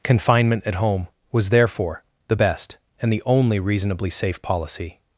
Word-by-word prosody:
Confinement 115 -3 +3
at 105 - -3
home 100 -5 -1 0.2
was 110 -5 +2
therefore 120 0 +2 0.2
the - - +1
best - - 0 0.2
and 115 -2 0
the 105 - -2
only 125 -5 +3
reasonably 95 -2 -2
safe 90 0 +1
policy. - - -3
105 Hz, 150 wpm, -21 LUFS, 95-120 Hz, 0.2 s, Confinement